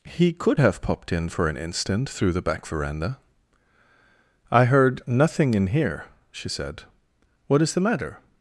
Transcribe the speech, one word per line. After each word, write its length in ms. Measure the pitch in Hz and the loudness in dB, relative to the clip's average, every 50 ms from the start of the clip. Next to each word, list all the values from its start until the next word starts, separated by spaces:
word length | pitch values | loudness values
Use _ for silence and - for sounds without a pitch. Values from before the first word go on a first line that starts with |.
| _ | _
"He 300 | - - - 175 175 170 | -14 0 2 2 2 2
could 260 | - - 220 285 | 2 0 2 4
have 240 | - 135 104 90 - | 6 4 4 4 2
popped 300 | - - - - - - | -4 -4 -4 -4 -4 -4
in 180 | - 85 82 82 | -4 -4 -4 -4
for 180 | - - 87 | -2 -2 -2
an 100 | 78 73 | -2 -2
instant 520 | 65 80 85 87 - - - 95 101 - - | -4 -8 -8 -6 -6 -4 -2 -2 -2 -2 -4
through 220 | - - - 92 82 | -4 0 0 2 2
the 80 | 90 | 0
back 240 | - 82 80 - - | -2 -2 -4 -4 -6
veranda." 540 | - 85 78 73 71 76 76 80 107 131 _ _ _ _ _ _ _ _ _ _ _ _ _ _ _ _ _ _ _ _ _ _ _ _ _ _ _ | -8 -6 -4 -4 -4 -4 -4 -4 -6 -6 _ _ _ _ _ _ _ _ _ _ _ _ _ _ _ _ _ _ _ _ _ _ _ _ _ _ _
"I 140 | - 117 127 | 2 4 4
heard 360 | 120 139 139 131 131 127 - - | 6 4 4 4 4 2 -2 -6
nothing 500 | - 123 123 151 160 - - 156 131 113 | -2 2 2 2 2 2 0 0 2 2
in 120 | 101 98 | 2 2
here," 380 | 95 110 156 151 98 73 - - - - _ _ _ | 2 0 0 0 -2 -4 -8 -12 -18 -20 _ _ _
she 180 | - - - 92 | -18 -14 -10 -10
said. 340 | - - 71 71 73 - - _ _ _ _ _ _ _ _ _ _ _ _ | -8 -8 -8 -8 -10 -14 -18 _ _ _ _ _ _ _ _ _ _ _ _
"What 140 | _ 139 147 | _ 2 2
is 120 | 160 151 - | 2 2 0
the 80 | 175 | 0
matter?" 380 | 185 220 240 135 87 76 - - _ _ _ _ | 0 0 -2 -2 -6 -10 -12 -16 _ _ _ _